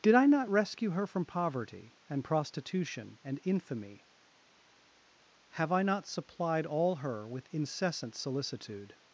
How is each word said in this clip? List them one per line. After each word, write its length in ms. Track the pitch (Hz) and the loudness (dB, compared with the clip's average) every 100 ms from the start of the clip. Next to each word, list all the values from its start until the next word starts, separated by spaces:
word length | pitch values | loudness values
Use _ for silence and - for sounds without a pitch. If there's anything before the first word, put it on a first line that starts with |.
"Did 140 | 214 | 8
I 100 | 240 | 8
not 240 | 285 285 233 | 8 6 6
rescue 440 | 202 202 - 220 | 2 2 -2 -2
her 140 | 175 208 | 0 -2
from 200 | 190 165 | -2 -2
poverty, 720 | 175 170 131 107 92 110 _ - | -2 -2 -2 -6 -12 -18 _ -6
and 160 | 143 | -6
prostitution, 960 | 127 156 147 - - 185 165 - 104 110 | 0 0 0 -8 -4 -4 -4 -6 -12 -14
and 160 | 135 135 | -10 -6
infamy? 600 | 185 190 - 117 101 101 _ _ _ _ _ _ _ _ _ _ _ _ _ _ _ | 0 -2 -2 -8 -8 -16 _ _ _ _ _ _ _ _ _ _ _ _ _ _ _
Have 200 | - 156 | -4 2
I 80 | 185 | 2
not 240 | 196 196 - | 2 0 -4
supplied 600 | - - - 165 160 156 | -10 -10 -4 0 0 0
all 320 | 151 175 165 | 0 0 0
her 300 | 139 110 110 | -4 -6 -8
with 260 | 127 - | -10 -6
incessant 600 | 156 147 - 185 - 120 - | -4 -4 -2 -4 -4 -10 -8
solicitude? 800 | 143 131 135 120 - 101 101 - _ | -4 -4 -4 -8 -10 -12 -12 -20 _